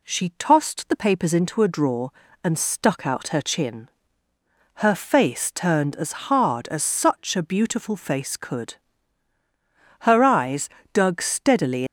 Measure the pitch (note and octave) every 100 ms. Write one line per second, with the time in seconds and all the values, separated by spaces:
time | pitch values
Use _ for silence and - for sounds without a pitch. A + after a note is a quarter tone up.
0 | - - F3+ _ - B3 - - - D#4+
1 | G#3+ F#3 E3+ E3+ F3 - G#3 D#3+ C#3+ A#2+
2 | B2+ _ _ _ F#3 D#3+ - - A3 -
3 | C#3+ C3 - D#3 - - C3 A2+ C#3+ _
4 | _ _ _ _ _ _ _ - G#3+ F#3+
5 | - D4 E3+ - - - F3+ D#3 C#3+ -
6 | D#3+ - - C#4 G3 A#2+ - D#3 - -
7 | E4 - - F#3+ E3 F#3+ A3 A#3 - G#3
8 | - C#3 C3+ - - B2+ A2+ - _ _
9 | _ _ _ _ _ _ _ _ _ _
10 | - A3+ C4 G#3 B2+ C#3+ - - _ -
11 | F#3 F3 - - - B3 C3 B2+ B2+